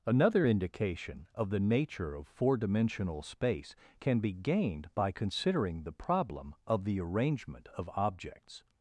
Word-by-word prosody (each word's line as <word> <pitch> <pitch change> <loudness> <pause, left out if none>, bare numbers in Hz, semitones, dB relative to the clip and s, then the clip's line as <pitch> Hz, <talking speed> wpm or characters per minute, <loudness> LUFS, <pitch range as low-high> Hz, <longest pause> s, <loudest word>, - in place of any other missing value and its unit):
Another 170 - +6
indication 95 - -1
of 110 -4 -2
the 105 -1 +1
nature 105 - +1
of 75 +1 -10
four 130 - +2
dimensional 105 -7 0
space - - -3 0.2
can 125 -4 +3
be 110 -2 0
gained 95 - 0
by 100 -2 +1
considering 95 - 0
the 85 - -7
problem 70 -1 -2
of 110 -4 +1
the 100 -2 0
arrangement 105 - -2
of - - -6
objects. 100 -2 -4
100 Hz, 145 wpm, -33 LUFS, 85-115 Hz, 0.2 s, Another